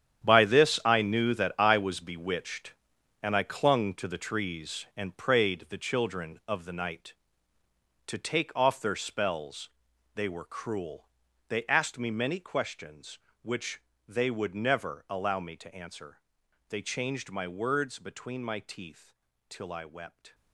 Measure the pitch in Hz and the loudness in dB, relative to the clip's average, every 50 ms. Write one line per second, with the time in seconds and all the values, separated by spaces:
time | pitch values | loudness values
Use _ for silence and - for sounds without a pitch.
0 | _ _ _ _ - 107 110 113 110 101 117 143 156 147 - - - 117 113 113 | _ _ _ _ 6 10 10 10 10 10 8 8 8 8 4 2 4 4 6 6
1 | 107 101 107 117 117 120 120 107 98 90 - - 104 107 110 104 98 95 90 87 | 4 2 2 2 2 2 2 2 0 0 4 4 6 8 6 6 4 0 -4 -4
2 | 85 87 87 82 85 92 90 82 - - - - - - - _ _ _ _ _ | -8 -10 -10 -6 -2 -2 -2 -2 -4 -8 -12 -12 -12 -16 -20 _ _ _ _ _
3 | _ _ _ _ - 104 104 101 98 - - - - 143 139 123 107 98 92 - | _ _ _ _ -2 2 2 2 0 0 -4 2 4 4 4 4 2 -2 -4 -6
4 | - 90 85 - - - 110 107 101 92 85 80 78 - - - - - _ 104 | -8 -8 -6 -8 -6 -4 -4 -2 -2 -4 -6 -8 -10 -10 -10 -10 -12 -12 _ -8
5 | 101 92 - - - - 131 120 107 98 92 82 - - 101 92 - - - 127 | -8 -8 -8 -6 2 4 6 6 6 4 2 -4 -8 -12 -12 -8 -6 -2 0 0
6 | 117 101 92 92 82 78 80 85 _ - 107 92 85 90 87 87 87 87 85 - | -2 -2 -4 -8 -8 -8 -12 -16 _ -6 -6 -6 -6 -8 -6 -4 -4 -6 -6 -10
7 | _ - - _ _ _ _ _ _ _ _ _ _ _ _ _ _ _ _ _ | _ -20 -20 _ _ _ _ _ _ _ _ _ _ _ _ _ _ _ _ _
8 | _ - - 104 - - 151 165 156 - - 127 127 135 - - - 104 92 - | _ -8 -8 -8 -6 0 0 0 -2 0 0 4 4 4 4 2 -2 -2 -2 -2
9 | - - - - 104 98 87 80 76 73 - - - - _ _ _ _ _ _ | -6 -8 -2 0 0 0 0 -2 -6 -10 -12 -14 -14 -16 _ _ _ _ _ _
10 | _ _ _ 107 104 98 87 85 82 _ - - - 120 110 101 87 78 71 - | _ _ _ -4 -4 -4 -4 -6 -10 _ -10 -8 -4 -4 -4 -4 -4 -6 -10 -12
11 | _ _ _ _ _ _ _ _ _ _ 113 117 - - 135 160 151 - - 120 | _ _ _ _ _ _ _ _ _ _ -4 -4 0 2 2 2 2 0 -6 -6
12 | 120 117 110 110 120 131 170 190 _ - - 139 117 - - - - 76 76 73 | -4 -4 -2 -2 -2 -2 -2 -6 _ -4 -2 -2 -2 -2 -8 -12 -14 -16 -16 -18
13 | 71 - - - _ _ _ _ - 107 120 120 - - - - _ _ _ _ | -18 -18 -20 -20 _ _ _ _ -6 -4 -4 -4 -4 -8 -10 -12 _ _ _ _
14 | _ - 101 120 123 131 117 107 104 98 87 104 110 127 139 117 - 82 71 73 | _ -6 -2 0 0 0 0 -2 -2 -2 -2 -2 2 2 2 2 0 -8 -10 -10
15 | - - 98 95 92 101 98 95 90 82 82 78 - 85 87 95 87 85 - - | -8 -6 -6 -2 0 0 -2 -2 -4 -8 -12 -14 -18 -18 -16 -16 -14 -14 -14 -16
16 | 78 71 - _ _ _ _ _ _ _ _ _ _ _ 110 104 101 - - 135 | -16 -18 -20 _ _ _ _ _ _ _ _ _ _ _ -8 -6 -6 -4 -4 -2
17 | 123 131 135 123 - - 95 98 92 87 90 95 113 123 139 143 143 131 - - | -2 -2 -4 -6 -8 -8 -6 -6 -6 -6 -4 -4 -2 0 0 0 -2 -4 -8 -14
18 | 90 - - - - 123 127 127 123 117 107 104 - - - - 92 80 76 - | -14 -14 -14 -12 -10 -10 -8 -6 -6 -6 -6 -6 -8 -12 -14 -14 -14 -14 -16 -20
19 | - - _ _ _ _ _ _ _ _ - - 104 87 85 85 80 78 78 85 | -20 -20 _ _ _ _ _ _ _ _ -12 -12 -10 -8 -8 -10 -10 -12 -12 -14
20 | 85 - _ _ _ - _ _ _ _ | -14 -14 _ _ _ -20 _ _ _ _